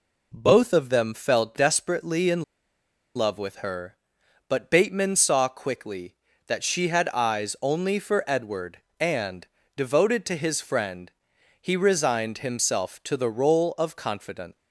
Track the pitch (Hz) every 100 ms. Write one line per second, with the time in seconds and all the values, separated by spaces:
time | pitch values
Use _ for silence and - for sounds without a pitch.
0 | _ _ _ 117 117 214 240 170 131 123
1 | 110 110 - 120 110 - 147 - - 175
2 | 165 165 180 175 156 _ _ _ _ _
3 | _ 120 107 98 98 - 101 90 90 _
4 | _ _ _ _ _ 131 - 165 196 190
5 | 196 196 - 139 131 - 139 120 107 95
6 | 90 _ _ _ _ 110 - 180 175 170
7 | 175 - 117 107 104 - 135 160 185 202
8 | - 208 - 135 107 98 90 - _ _
9 | 170 139 101 90 - _ _ - 131 147
10 | 208 233 180 165 160 147 - 127 101 90
11 | 90 _ _ _ _ _ - 180 202 185
12 | 143 117 110 107 131 120 - 110 92 -
13 | - 143 123 107 139 165 170 - 160 -
14 | 120 104 - 92 85 - _